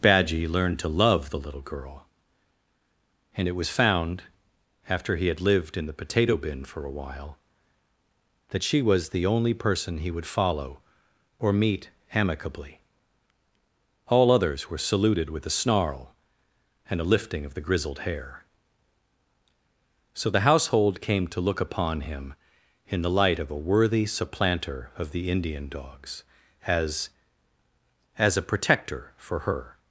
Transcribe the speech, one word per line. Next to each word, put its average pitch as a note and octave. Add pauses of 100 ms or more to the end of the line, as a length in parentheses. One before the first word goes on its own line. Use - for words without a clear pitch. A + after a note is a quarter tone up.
Badgy E2
learned F2
to -
love F2+
the -
little C#2+
girl; C#2 (1300)
and F#2
it F2+
was F2
found, F2+ (640)
after F#2
he F2
had E2
lived F#2
in E2
the D#2
potato A#2
bin D2
for D2+
a C#2
while, C#2 (1120)
that F#2+
she D3+
was F#2+
the F2+
only A#2
person F#2
he E2+
would E2
follow D2+ (560)
or G#2
meet G#2 (240)
amicably; D#2 (1300)
all B2
others E2+
were -
saluted G2
with D#2
a F#2
snarl E2 (760)
and F2+
a E2+
lifting F2+
of C#2+
the -
grizzled D#2
hair. C#2+ (1700)
So -
the G2+
household A2
came G2
to -
look F#2
upon D#2+
him C#2 (540)
in F2+
the F2
light F#2+
of D2
a D2
worthy G#2+
supplanter E2+
of D#2
the F2
Indian D#2
dogs - (420)
as D#2+ (1080)
as G#2+
a F#2
protector -
for -
her. C#2+ (120)